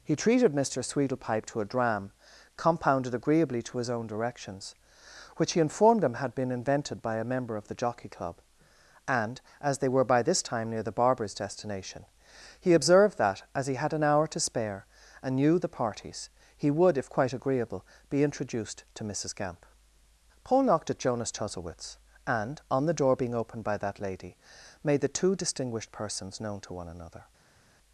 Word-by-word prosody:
He 155 - 0
treated 230 - +5
Mister 135 -2 -1
Sweedlepipe 130 -5 -2
to 115 - -6
a 105 - -2
dram, 110 -4 -1 0.4
compounded 140 -6 +2
agreeably 135 0 +2
to 125 - -9
his 120 0 -3
own 115 -2 -4
directions, 105 -2 -7 0.6
which 165 - +1
he 175 - +2
informed 215 +8 +6
him 120 - +2
had 130 -1 -5
been 130 0 -2
invented 140 +4 -2
by 115 -1 -3
a 110 - -3
member 125 -2 -4
of 105 0 -9
the - - -8
Jockey 120 -3 -4
Club; 85 -4 -10 0.7
and, 120 -1 -1 0.2
as 140 -2 -1
they 135 - +1
were 130 0 +4
by 125 -2 +5
this 175 +9 +3
time 115 -3 -4
near 110 -1 -4
the 115 - -5
barber's 120 -4 +2
destination, 100 -1 -9 0.5
he 175 -2 +5
observed 185 +6 +8
that, 95 - +1
as 140 0 -2
he 135 - -1
had 150 +4 -2
an 155 -1 0
hour 150 +1 +5
to 155 +2 -7
spare, 110 -10 -2 0.4
and 130 0 -2
knew 155 +6 +5
the 170 -1 -3
parties, 115 -6 -6 0.3
he 145 - +2
would, 175 +3 +5
if 130 0 -3
quite 135 -4 +1
agreeable, 120 -8 -3 0.2
be 145 0 +2
introduced 130 -7 -4
to - - -10
Missus 105 -3 -5
Gamp. - - -9 0.8
Paul 260 +1 +4
knocked 165 - +3
at - - -6
Jonas 120 -5 -1
Chuzzlewit's; - - -9 0.3
and, 120 +8 -2
on 130 +2 +2
the 170 - +2
door 135 -5 +4
being 125 -2 -3
opened 115 0 -5
by 105 0 -2
that 100 0 -6
lady, 95 -2 -9 0.5
made 145 -1 +3
the 140 +1 -2
two 190 +2 +2
distinguished 130 - -4
persons 100 -2 -7
known 105 -2 -7
to 95 - -13
one 90 -1 -11
another. 85 0 -17
125 Hz, 185 wpm, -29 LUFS, 110-145 Hz, 0.8 s, observed